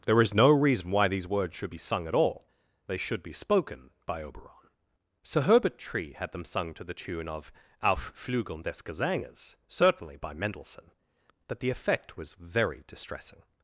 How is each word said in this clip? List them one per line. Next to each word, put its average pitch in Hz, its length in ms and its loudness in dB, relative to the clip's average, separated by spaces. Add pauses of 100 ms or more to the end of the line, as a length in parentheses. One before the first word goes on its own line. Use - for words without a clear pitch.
There 117 160 6
is 104 120 2
no 110 160 8
reason 139 400 4
why 101 180 6
these 92 200 -2
words 95 280 0
should 95 160 -6
be 85 80 -10
sung 87 300 -4
at 80 60 -4
all: 143 340 2 (400)
they 95 100 -4
should 107 240 -4
be 82 120 -14
spoken 160 560 0 (160)
by 82 160 -4
Oberon. - 280 -14 (760)
Sir - 180 2
Herbert 196 360 4
Tree 80 360 -8
had - 180 -6
them 87 140 -8
sung 85 300 -4
to - 80 -14
the 87 100 -10
tune 82 340 -8
of 78 240 -8 (300)
"Auf 98 340 0
Flügeln 90 460 -4
des - 200 -6
Gesanges" 92 760 -6 (120)
certainly 87 480 2
by 76 180 -10
Mendelssohn, - 580 -8 (560)
but 127 120 -8
the 127 100 0
effect - 460 -4
was 80 240 -12
very 85 480 0
distressing. - 540 -10 (220)